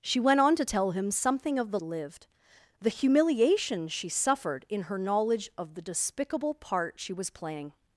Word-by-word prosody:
She 255 - +1
went 270 +2 +6
on 285 +4 +7
to 295 -4 -1
tell 195 -4 0
him 190 +2 -3
something 265 +5 +1
of 235 -3 -3
the 205 0 -2
lived, 160 -1 -9 0.5
the 230 - +1
humiliation 275 - +3
she 165 +3 -5
suffered 170 - 0
in 210 -2 -4
her 195 +2 -6
knowledge 210 +3 0
of 170 -3 -9
the 180 - -12
despicable 280 - -2
part 185 - -4
she 190 - -7
was 190 -1 -5
playing. 150 -3 -10
205 Hz, 180 wpm, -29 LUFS, 175-270 Hz, 0.5 s, on